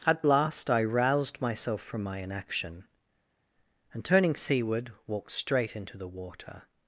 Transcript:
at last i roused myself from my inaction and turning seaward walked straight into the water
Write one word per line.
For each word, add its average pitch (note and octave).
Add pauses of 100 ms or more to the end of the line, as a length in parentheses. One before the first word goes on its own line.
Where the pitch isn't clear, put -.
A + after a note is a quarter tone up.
at D#3+
last D3
i A2+
roused B2+
myself A#2
from G#2
my F#2+
inaction F#2 (1040)
and A#2
turning F3+
seaward A#2+ (140)
walked G#2
straight -
into G2+
the F#2+
water F2+ (240)